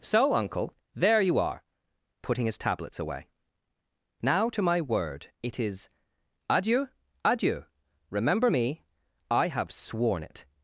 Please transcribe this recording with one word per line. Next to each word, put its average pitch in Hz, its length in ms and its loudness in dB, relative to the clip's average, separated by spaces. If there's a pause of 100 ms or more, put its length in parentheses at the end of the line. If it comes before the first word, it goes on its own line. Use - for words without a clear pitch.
So, 247 300 4
uncle, 98 400 -2 (220)
there 208 260 4
you 180 160 2
are," 85 260 0 (600)
putting 120 240 0
his 110 120 -2
tablets 85 420 -4
away. 73 260 -6 (960)
"Now 175 280 0
to 202 120 -2
my 175 180 2
word. 92 520 -4 (100)
It 120 160 -6
is 104 300 -2 (600)
'Adieu, 220 400 0 (360)
adieu! 190 400 0 (440)
Remember 160 400 2
me!' 143 380 0 (460)
I 135 180 2
have 127 240 -4
sworn 110 500 -2
it!" - 260 -14 (160)